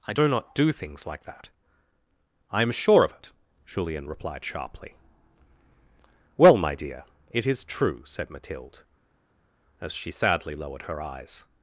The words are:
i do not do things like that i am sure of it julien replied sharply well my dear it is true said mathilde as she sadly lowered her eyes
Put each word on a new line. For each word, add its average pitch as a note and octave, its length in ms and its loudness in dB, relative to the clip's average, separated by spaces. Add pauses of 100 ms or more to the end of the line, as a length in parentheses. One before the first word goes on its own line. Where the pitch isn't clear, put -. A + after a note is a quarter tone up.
i G#2+ 60 -8
do C#3+ 180 2
not B2+ 260 -2
do D3+ 180 2
things D2+ 340 -12
like D2+ 180 -10
that - 260 -18 (1000)
i G#2 120 0
am A#2 100 2
sure F#3 320 6
of - 80 0
it - 200 -20 (340)
julien D#2+ 400 -6
replied D2 380 -10
sharply - 520 -12 (1400)
well D3+ 200 12
my D2+ 180 0
dear C2 280 -10 (260)
it A#2 160 -2
is C3+ 180 -2
true D2+ 420 -4
said - 240 -10
mathilde C2 540 -14 (960)
as F2+ 120 -8
she - 200 -10
sadly E2 440 0
lowered C#2+ 280 -10
her D#2 180 -8
eyes C2+ 420 -12 (200)